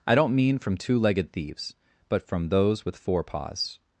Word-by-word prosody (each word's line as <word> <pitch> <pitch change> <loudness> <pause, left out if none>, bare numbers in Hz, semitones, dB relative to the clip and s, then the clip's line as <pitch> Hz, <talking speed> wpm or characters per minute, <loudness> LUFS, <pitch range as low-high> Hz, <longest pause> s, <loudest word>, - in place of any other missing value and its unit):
I - - +7
don't 145 -4 +5
mean 135 +1 +4
from 100 -7 -3
two 125 +7 +1
legged 100 -6 +2
thieves, 75 -4 -8 0.3
but - - -1
from 85 -4 -3
those 105 +3 +3
with 90 - -5
four 90 -4 -1
paws!" - - -5
100 Hz, 195 wpm, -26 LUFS, 90-125 Hz, 0.3 s, I